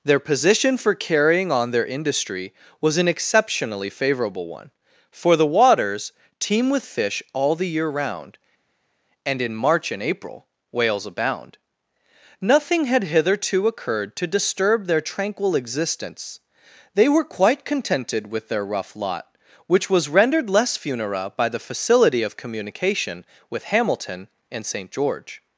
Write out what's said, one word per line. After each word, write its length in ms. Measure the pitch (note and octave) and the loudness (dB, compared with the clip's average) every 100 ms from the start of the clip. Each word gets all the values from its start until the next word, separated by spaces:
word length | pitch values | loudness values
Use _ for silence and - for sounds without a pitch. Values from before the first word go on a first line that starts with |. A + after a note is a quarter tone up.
Their 160 | C#3+ C#3 | 4 2
position 580 | - C3+ D#3 G#3+ C4 C4 | 2 2 4 4 2 2
for 180 | G#3+ | 0
carrying 560 | F#3+ - D#3 D3+ F3 F#3+ | -2 0 2 4 2 2
on 200 | C3 A#2+ | 0 0
their 140 | A#2+ | 0
industry 680 | G#2+ C3+ D3+ C3+ - F#2+ F#2 _ - _ | -2 -4 -4 -4 -6 -8 -10 _ -20 _
was 160 | D#3 D#3 | 0 2
an 100 | F3 | 0
exceptionally 840 | E3+ - A3 A3 - A#2+ G2+ G2 | 0 2 2 2 -6 -4 -4 -8
favorable 580 | - C3+ C3 A2 F#2 E2+ | -4 -2 0 -2 -4 -10
one, 240 | C#2+ - _ _ _ _ | -12 -18 _ _ _ _
for 240 | - F3 | -4 2
the 100 | D#3+ | 4
waters 680 | D3+ E3+ B3+ F3 G#2 G2+ - _ _ _ | 4 6 6 6 2 -4 -10 _ _ _
teem 320 | - G#3+ B3+ | -2 0 2
with 120 | C#4 | -2
fish 380 | - - G#2 - - | -4 -4 -4 -4 -8
all 220 | C#3 C#3 | -2 -2
the 120 | D#3+ F#3 | 0 -2
year 200 | D#3 D#3+ | -2 -4
round, 520 | C#3 C3+ F2 D2 _ _ _ _ _ _ _ _ _ - | -4 -6 -6 -12 _ _ _ _ _ _ _ _ _ -6
and 160 | C3 | -4
in 140 | B2 A2 | -4 0
March 340 | C3+ E3 - | 2 0 -2
and 120 | G2 | -6
April 440 | A#2 - - A1 _ _ _ | -4 -6 -10 -16 _ _ _
whales 360 | A#2+ A#2 G#2 G2+ | 0 0 0 -4
abound. 520 | F2+ A#2+ G2+ B1 - _ _ _ _ _ _ _ _ | -4 -4 -4 -10 -20 _ _ _ _ _ _ _ _
Nothing 460 | G3 D4 - E4+ C4+ | 2 2 4 0 2
had 180 | B3+ | 0
hitherto 640 | F3+ D#3 D#3 G3+ - F#3+ G#3+ | 4 2 2 0 0 0 0
occurred 500 | A3 - A2 G2+ - | -2 -4 -2 -4 -6
to 120 | E3+ | -2
disturb 580 | F#3+ - - G3 A3+ F#3 | -2 -2 0 2 2 2
their 140 | D#3+ | 0
tranquil 560 | D3+ - G3+ G3+ G3 D#3 | 0 -6 -6 -2 0 0
existence. 840 | A#2+ C3 D#3+ - F#2 E2 - - _ _ _ - _ | -2 -4 -4 -4 -8 -10 -16 -18 _ _ _ -20 _
They 140 | F#3+ C4 | 4 4
were 160 | D4+ | 4
quite 400 | D4 - F#3+ C#4 | 0 2 2 2
contented 680 | - D4 - D3 A#2+ A2+ G#2 | -2 -4 0 -2 0 -4 -4
with 180 | A2 _ | -8 _
their 180 | G#2+ G2+ | -4 -2
rough 280 | G2+ - | -4 -6
lot, 320 | G#2+ G2 F2 - _ _ _ - | -6 -4 -4 -8 _ _ _ 0
which 240 | F#3 - | 0 4
was 180 | F#3 C#3+ | 0 2
rendered 420 | E3 A#3+ D#4+ A#3 | 2 4 2 2
less 280 | G3 A#3+ - | 0 0 -4
funera 560 | D3+ B2 G#2 F#2+ G2 - | -6 -4 -2 -4 -4 -2
by 120 | A#2 | -2
the 120 | A2+ | -2
facility 640 | - B2+ - B3 G3 B2 | -10 -10 2 6 6 4
of 140 | G#2+ - | -2 -6
communication 880 | B2 A2 G#2 - F#3 G3+ - F2 - _ _ | -8 -8 -8 -4 -2 -2 -6 -8 -14 _ _
with 140 | A#2 | -10
Hamilton 640 | - G#3+ A3+ B2 - F#2 G2+ _ _ | -2 0 2 -2 -4 -10 -12 _ _
and 120 | A#2+ | -10
Saint 280 | G#2+ G#2+ F#2 | -8 -8 -8
George. 520 | - C#3+ D#2+ - - _ | -4 -2 -4 -10 -20 _